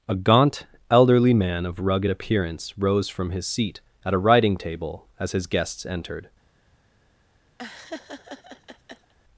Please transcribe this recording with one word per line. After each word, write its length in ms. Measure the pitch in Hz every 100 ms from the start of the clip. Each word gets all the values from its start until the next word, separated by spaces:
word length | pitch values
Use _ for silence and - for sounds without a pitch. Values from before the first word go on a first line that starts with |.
| -
A 80 |
gaunt, 500 | 98 95 117 143 - - _ _
elderly 440 | 117 127 123 123
man 320 | 117 90 87 90
of 120 | 90
rugged 320 | 95 95 98
appearance 720 | 92 - 107 85 80 - -
rose 300 | 98 101 95
from 240 | - 90
his 160 | 90 -
seat 340 | - 104 - _ _
at 100 | 92
a 40 | 95
writing 400 | 101 120 107 95
table 480 | 85 82 80 - _ _
as 140 | 95
his 140 | 98 90
guests 400 | 90 82 - -
entered. 440 | 90 - 82 - _ _ _ _ _ _ _ _ _ _ _ _ _ 240 - - 320 - 277 - 277 - - - - _ 269 _ _ _